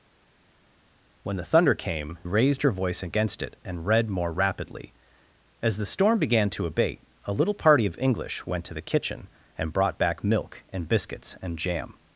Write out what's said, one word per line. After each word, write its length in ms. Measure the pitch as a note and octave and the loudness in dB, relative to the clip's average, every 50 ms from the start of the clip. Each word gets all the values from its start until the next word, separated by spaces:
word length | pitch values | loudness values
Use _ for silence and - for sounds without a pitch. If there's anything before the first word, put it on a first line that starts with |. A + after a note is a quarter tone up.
| _ _ _ _ _ _ _ _ _ _ _ _ _ _ _ _ _ _ _ _ _ _ _ _ _ | _ _ _ _ _ _ _ _ _ _ _ _ _ _ _ _ _ _ _ _ _ _ _ _ _
When 120 | - G2+ | -6 -4
the 80 | F#2 G2+ | -4 -2
thunder 320 | - - E3 F3+ D3 A#2 | 4 4 6 6 6 2
came 420 | - - G2 E2 D#2 D2 D#2 E2 - | 2 -2 -4 -4 -4 -4 -6 -10 -8
raised 400 | - F2 F#2 G#2+ B2+ C#3+ C#3 - | -6 0 2 2 4 2 2 2
her 80 | - C#3 | 2 0
voice 320 | G2 F#2 F#2+ F2+ F2+ - | 2 2 -2 -2 0 -2
against 400 | - F2 - G#2+ G#2+ G#2+ - - | -4 -2 0 0 0 0 -2 -4
it 140 | - - - _ _ | -8 -8 -8 _ _
and 200 | F#2+ E2+ E2 E2 | -8 -6 -4 0
read 240 | F#2+ A2 A2+ A#2 G#2+ | 2 2 2 2 0
more 240 | G2 F#2 F2 E2+ | -2 -2 -2 -2
rapidly. 600 | D#2+ F2 F#2+ G2 F2+ - - - - - - - _ _ _ _ _ _ _ _ _ _ _ _ _ _ | 0 0 0 0 0 -4 -8 -8 -8 -14 -14 -14 _ _ _ _ _ _ _ _ _ _ _ _ _ _
As 160 | - A2+ G2+ | 0 0 0
the 80 | G#2 G#2 | 0 -2
storm 340 | - - - F#3+ G#3+ A#3 G#3 | -4 0 2 2 2 4 2
began 300 | D#3+ A2 A#2 A2 G#2 G2+ | 2 2 4 2 2 2
to 140 | - - F#2 | 0 -2 -4
abate 340 | E2 D#2 A#2+ A2+ E2 A#1 - _ _ _ _ _ | -2 0 0 0 0 -2 -8 _ _ _ _ _
a 80 | - | -4
little 220 | G2+ A2 D#3+ G3+ G3+ | 0 0 0 0 0
party 300 | - - D#3+ D3+ C3+ A2 | 2 4 6 6 6 4
of 120 | F#2+ E2+ - | 0 0 0
English 480 | C3 C3 A#2 E2+ B1 - - - - | 0 0 2 0 -2 -6 -6 -8 -4
went 180 | - F2+ F2 - | -4 -4 -4 -4
to 100 | - D#2+ | -6 -8
the 60 | D#2 | -8
kitchen 480 | - - - D3 - - - - - - _ _ _ _ _ - | -4 -2 -2 0 0 -2 -8 -8 -12 -18 _ _ _ _ _ -4
and 140 | E2+ D#2+ | -4 -2
brought 260 | D#2+ F#2+ F#2+ F#2+ - _ | 0 0 0 0 2 _
back 240 | F2+ E2+ E2+ - | 0 0 0 0
milk 400 | - G2+ A2 G2 - - - - - _ | 0 2 2 2 0 -4 -14 -20 -18 _
and 160 | - F#2 E2+ D#2+ | -8 -8 -2 0
biscuits 480 | A#2 G#2 - - - - - - - - | 0 0 0 -2 -6 -8 -8 -10 -8 -6
and 160 | - F2+ E2+ D#2+ | -6 -6 -4 -2
jam. 400 | - F#2 F2 D#2+ G#1 - - _ _ _ _ | -2 -2 -2 -4 -6 -8 -14 _ _ _ _